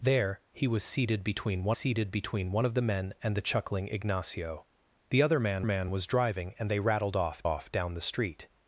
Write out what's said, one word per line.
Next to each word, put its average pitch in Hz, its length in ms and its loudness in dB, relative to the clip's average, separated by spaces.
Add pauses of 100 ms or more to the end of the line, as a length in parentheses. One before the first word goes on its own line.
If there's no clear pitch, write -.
There 117 400 2 (100)
he - 160 -2
was 113 160 2
seated 110 400 2
between 98 400 -2
one 104 140 2
seated 110 400 0
between 95 400 -2
one 110 140 2
of 117 100 0
the 123 80 2
men 98 300 0 (100)
and 104 140 0
the 101 60 0
chuckling 101 460 -2
Ignacio. 92 800 -4 (440)
The 127 120 4
other 151 180 4
man 101 260 0
man 95 260 0
was 95 160 -2
driving 104 520 0
and 107 120 -2
they 104 100 2
rattled 104 380 2
off 82 260 -2
off 78 280 -2
down 87 240 -2
the 85 60 -6
street. - 480 -2 (180)